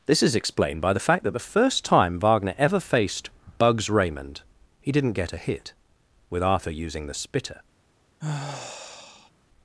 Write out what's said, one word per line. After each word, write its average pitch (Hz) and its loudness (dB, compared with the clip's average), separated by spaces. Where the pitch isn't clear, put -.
This - 4
is 151 2
explained 80 0
by 90 2
the 98 0
fact - 2
that 101 -2
the 120 -6
first - 0
time 90 4
Wagner 101 4
ever 180 2
faced - -2
"Bugs" 117 2
Raymond 76 0
he - -4
didn't 135 0
get 92 -4
a 85 -10
hit - -8
with 90 -2
Arthur 92 0
using 78 -8
the 71 -10
spitter. - -8